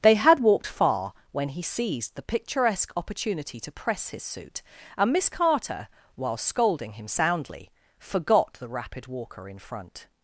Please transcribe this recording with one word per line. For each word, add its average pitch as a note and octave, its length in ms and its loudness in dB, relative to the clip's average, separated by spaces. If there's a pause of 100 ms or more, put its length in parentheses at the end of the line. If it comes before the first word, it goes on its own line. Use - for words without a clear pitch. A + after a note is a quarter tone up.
They A3 140 8
had C#4+ 240 6
walked A3 280 4
far G2 460 0 (200)
when C#3+ 180 -2
he D#3 120 -8
seized F3 520 -4
the C#3 80 -10
picturesque - 760 0
opportunity E3+ 640 -4
to - 120 -12
press - 380 -6
his - 140 -12
suit, - 380 -12 (340)
and G#3+ 160 2
Miss F#4 160 0
Carter, D#4 600 0 (280)
while B2 200 -4
scolding E3 560 0
him G#2+ 160 -12
soundly, E3 640 -2 (280)
forgot - 560 2
the B2 140 -12
rapid A#2+ 380 -8
walker B2 420 -10
in G2 100 -14
front. - 480 -12 (180)